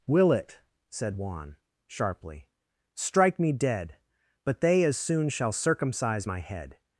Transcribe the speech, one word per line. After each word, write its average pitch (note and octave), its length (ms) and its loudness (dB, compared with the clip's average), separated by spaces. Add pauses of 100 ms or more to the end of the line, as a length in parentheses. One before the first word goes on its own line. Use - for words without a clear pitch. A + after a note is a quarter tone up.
'Will F3 240 6
it?' - 280 -2 (300)
said G#2 280 -6
Juan, E2+ 420 -8 (300)
sharply: E2 640 -6 (460)
'Strike - 440 2
me D#3+ 140 2
dead, A2+ 420 -2 (500)
But C3+ 160 -2
they F3 220 4
as D3 140 2
soon D#3 320 0
shall A#2 240 -2
circumcise A#2+ 760 -2
my F#2 160 -4
head! E2 380 -12 (220)